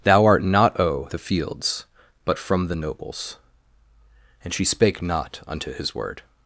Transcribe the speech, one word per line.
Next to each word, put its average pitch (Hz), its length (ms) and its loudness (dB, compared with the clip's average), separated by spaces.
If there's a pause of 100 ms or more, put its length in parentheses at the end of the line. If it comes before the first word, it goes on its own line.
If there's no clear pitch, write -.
Thou 101 220 6
art 101 180 6
not 98 360 4
o' 73 300 0
the 85 100 -8
fields, - 680 -4 (400)
but 87 140 0
from 92 300 -2
the 82 80 -4
nobles.' - 640 -10 (1040)
"And 87 80 -8
she 95 120 -2
spake - 360 2
not 85 460 -4
unto - 260 -10
his - 220 -8
word. 50 280 -8 (220)